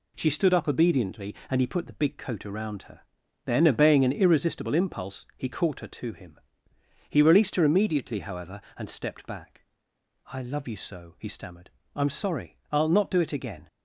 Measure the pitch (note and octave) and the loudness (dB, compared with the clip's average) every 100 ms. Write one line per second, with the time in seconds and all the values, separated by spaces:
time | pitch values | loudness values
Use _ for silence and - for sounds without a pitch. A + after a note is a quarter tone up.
0 | _ - D#3 - F#3+ F3+ - C3 F3 C#3 | _ -2 -2 2 4 4 2 4 4 4
1 | G2 G2 G2+ - - C3 B2+ F3 E3 - | 0 -4 -10 -10 -2 0 0 -2 -6 -4
2 | D3+ - - A2+ G#2 G#2 A2 G2+ - E2 | -4 -4 -8 -8 -6 -6 -6 -8 -12 -20
3 | _ _ _ _ - B2 E3 A#2 D3+ D3 | _ _ _ _ -2 4 4 6 4 6
4 | C3 D#3+ F#3 D#3 D#3 - C3+ D3 F#3+ - | 4 2 2 4 0 -4 -2 -2 -2 -6
5 | G2 - - _ C3 - E3 - A2 - | -10 -12 -20 _ -8 -2 -2 -2 -12 -8
6 | A#2+ G2+ F2 - _ _ _ _ _ _ | -10 -10 -16 -20 _ _ _ _ _ _
7 | _ D3 D3+ F3+ G#3+ - D3+ F3 G#3+ D3+ | _ 4 8 6 6 2 4 4 2 0
8 | - G#2+ E2 F2+ E2+ G2+ - - G#2+ - | -2 -8 -6 -8 -8 -12 -14 -10 -8 -6
9 | A2 - - G2 E2 _ _ _ _ _ | -8 -8 -12 -12 -12 _ _ _ _ _
10 | _ _ - C3+ B2 C#3+ C#3+ G#2+ - F#2 | _ _ -12 -10 -6 -6 -6 -8 -8 -10
11 | F2 _ G#2 - F#2+ F2 - _ _ - | -14 _ -10 -10 -12 -14 -20 _ _ -4
12 | C#3+ - G3 D3 F2+ _ _ D3 D#3+ F#3+ | -2 -2 -4 -4 -6 _ _ -2 2 2
13 | G3 F3+ D#3+ C#3+ A#2+ D#2+ - _ | 2 -2 -2 -4 -8 -12 -16 _